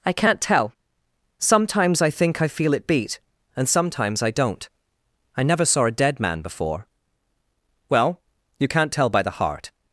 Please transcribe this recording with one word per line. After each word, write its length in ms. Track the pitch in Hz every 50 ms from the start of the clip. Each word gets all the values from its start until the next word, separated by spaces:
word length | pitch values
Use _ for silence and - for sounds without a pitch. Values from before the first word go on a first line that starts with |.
| _
"I 80 | 185 175
can't 280 | - 220 226 208 -
tell. 320 | - - 208 143 110 110 _ _ _ _ _ _ _ _ _ _ _ _ _ _
Sometimes 600 | - - 220 214 214 208 - 208 180 175 175 -
I 80 | 170 156
think 320 | - - 175 170 160 -
I 60 | 160
feel 260 | 151 - - 156 156 143
it 140 | 113 -
beat 320 | - 165 131 104 - - - _ _ _ _ _ _ _
and 120 | - 131
sometimes 540 | - - 180 170 175 - - 113 104 107 107 117
I 80 | 113
don't. 380 | 110 - 135 113 90 - - - _ _ _ _ _ _ _ _ _ _ _ _ _
I 80 | - 131
never 220 | 147 170 165 170
saw 200 | - - 147 123
a 60 | 117
dead 280 | 113 - 139 139 143 127
man 220 | 110 87 82 80
before." 460 | 78 85 - - 82 78 78 85 - _ _ _ _ _ _ _ _ _ _ _ _ _ _ _ _ _ _ _ _ _
"Well, 300 | 139 117 120 156 175 _ _ _ _ _ _ _ _
you 100 | _ 139
can't 260 | 131 - 160 156 151
tell 180 | - 147 135 113
by 140 | 101 101 95
the 80 | 95
heart." 400 | - - 101 80 73 - - - _ _ _ _